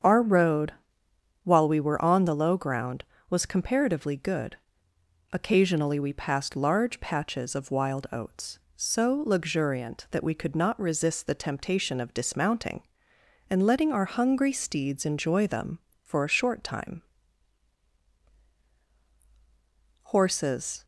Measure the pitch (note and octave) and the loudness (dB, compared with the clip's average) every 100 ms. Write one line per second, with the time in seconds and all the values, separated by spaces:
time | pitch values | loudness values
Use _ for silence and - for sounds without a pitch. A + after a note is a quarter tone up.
0 | F3+ A3+ A3+ F#3 E3+ D3+ D3+ - _ _ | 6 6 6 6 6 2 -2 -6 _ _
1 | _ _ _ _ F3+ E3 D#3 D3+ D3 D3 | _ _ _ _ 4 6 6 2 2 0
2 | E3 F#3 F3+ D3 D#3+ F#3 D3 B2 B2 C3 | 4 4 4 2 2 0 0 -2 -4 -8
3 | - _ _ F3+ - F#3 - C4 C#4 D#3 | -14 _ _ -4 0 -2 0 0 2 0
4 | D3 C#3+ - F3 A2+ - _ _ _ _ | -4 -4 -4 -4 -6 -12 _ _ _ _
5 | _ _ _ F3+ - F#3+ F#3+ E3 D3 D3 | _ _ _ -8 2 4 4 2 0 0
6 | C#3+ C#3 - C#3 - C3+ C#3+ G3 A#3+ - | -2 -6 -2 -2 -2 -2 0 2 0 -4
7 | - D3+ C#3+ C#3 B2 C#3 C3+ C3+ C3+ C3+ | -4 -4 -4 -6 -4 -6 -4 -2 -2 -4
8 | - A#2+ A2 - - - _ - E3+ - | -6 -8 -8 -12 -14 -14 _ -8 -2 0
9 | A#3 C#4 D4+ F#3+ D#3+ D#3+ D3 C3 A#2+ - | 2 0 0 0 0 0 0 -2 -6 -12
10 | - - - D#3 D#3 D#3 F#3 - F#3 D#3 | -6 -4 -2 -2 -4 0 0 0 -2 0
11 | E3 - - D3+ D#3 C#3+ - F#3 - B2+ | 0 0 -6 -4 -4 -6 -2 -2 -2 -4
12 | A#2+ - - - F3+ A#3 - - _ _ | -4 -4 -4 -2 0 0 -6 -10 _ _
13 | _ _ _ _ _ F#3 G3+ C4 D#4 B3 | _ _ _ _ _ 2 4 4 2 0
14 | F#3+ - B3 C4 C#4 C4 - D3+ C#3 C#3 | -2 0 0 2 0 -2 -4 -4 -4 -4
15 | D#3 D3 D#3+ F3+ G#3 A2 - D#3+ _ _ | -4 -2 0 0 0 -2 -6 -10 _ _
16 | _ D3+ C#3+ - B3 A#3 - - - E3 | _ -2 0 0 0 -4 -8 -8 -8 -14
17 | _ _ _ _ _ _ _ _ _ _ | _ _ _ _ _ _ _ _ _ _
18 | _ _ _ _ _ _ _ _ _ _ | _ _ _ _ _ _ _ _ _ _
19 | _ _ _ _ _ _ _ _ _ _ | _ _ _ _ _ _ _ _ _ _
20 | - G3+ F#3+ - C#3+ B2+ - - | 0 2 4 2 -2 -2 -6 -10